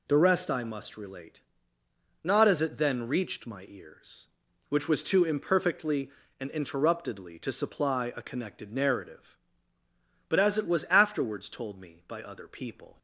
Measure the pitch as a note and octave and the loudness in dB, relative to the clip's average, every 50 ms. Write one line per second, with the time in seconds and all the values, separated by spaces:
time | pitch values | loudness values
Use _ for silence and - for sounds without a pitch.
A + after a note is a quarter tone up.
0 | _ - C#3+ D3 E3 F#3 F3+ E3 - - C#3+ B2 A#2+ A2+ A2 G#2 - - - A2 | _ 4 4 6 6 6 6 4 2 0 0 -2 -2 -6 -8 -8 -8 -10 -10 -10
1 | G#2 F#2+ F#2+ F2+ E2 E2 _ - _ _ _ _ _ _ _ _ _ _ _ _ | -10 -10 -10 -12 -14 -16 _ -20 _ _ _ _ _ _ _ _ _ _ _ _
2 | _ _ _ _ - E3+ G3+ G#3+ A3 G#3+ F3+ C3+ D#3 D#3 B2 A2 D3+ C#3+ C3 B2 | _ _ _ _ -2 2 6 6 8 6 6 4 2 0 0 0 2 2 2 0
3 | A#2 A#2 C#3+ F#3 F3+ - - - - A#2+ G#2 F#2+ F#2+ - G2+ F#2+ E2+ D#2 - - | -2 0 0 0 0 0 -4 -6 -6 -10 -10 -10 -12 -14 -16 -16 -16 -18 -20 -20
4 | - - - - - _ _ _ _ _ _ _ _ _ D3 D3 - - D#3 C#3 | -18 -16 -16 -16 -18 _ _ _ _ _ _ _ _ _ 0 0 2 2 0 2
5 | - - G3 F#3+ F3 E3 D3+ C#3+ - - G3 F#3 - - - - - D#3 D3+ C#3 | 2 2 4 4 4 4 0 -2 0 2 2 4 4 2 -2 0 -2 0 0 0
6 | C3+ C3 - - _ _ _ _ C3+ C3+ - D#3 C#3+ - - C#3 C#3+ D#3+ E3+ E3+ | -2 -6 -12 -20 _ _ _ _ -10 -6 -4 -4 -4 -2 0 2 4 4 2 2
7 | - C#3 G#2+ G2+ F#2 F2 E2+ E2 - C3+ B2 - C#3+ - - - D3 C#3 C3+ B2+ | -2 -6 -6 -6 -10 -14 -14 -6 -6 -4 -2 -2 -4 -6 -2 -2 -2 0 0 0
8 | A#2+ A#2+ - - - - - B2 A#2 G#2 - - G#2+ G2+ A2 C3 C#3 C#3 B2+ G#2+ | -2 -4 -6 -10 -12 -8 -8 -6 -8 -8 -10 -12 -14 -8 -4 0 2 2 2 0
9 | F2+ - D#2+ - _ - - _ _ _ _ _ _ _ _ _ _ _ _ _ | -2 -10 -16 -18 _ -20 -20 _ _ _ _ _ _ _ _ _ _ _ _ _
10 | _ _ _ _ _ _ D#3+ E3+ G3+ G#3 G3+ G#3+ G#3 E3+ F3 D#3+ - - F3+ G3 | _ _ _ _ _ _ 2 2 4 4 2 0 0 2 0 0 2 4 6 6
11 | G#3+ G#3 - E3 C3+ A2 G#2+ G2 - - - - A#2+ G#2+ G2 G2 F#2 E2+ E2 E2+ | 6 4 2 -2 -2 -2 -4 -8 -8 -12 -8 -8 -8 -8 -8 -12 -16 -18 -20 -20
12 | _ - A2+ A2 - G#2 G2 - E2+ - - - C3 A#2 - - F2 E2 - _ | _ -10 -10 -10 -8 -10 -12 -12 -14 -16 -10 -8 -8 -8 -8 -12 -20 -20 -20 _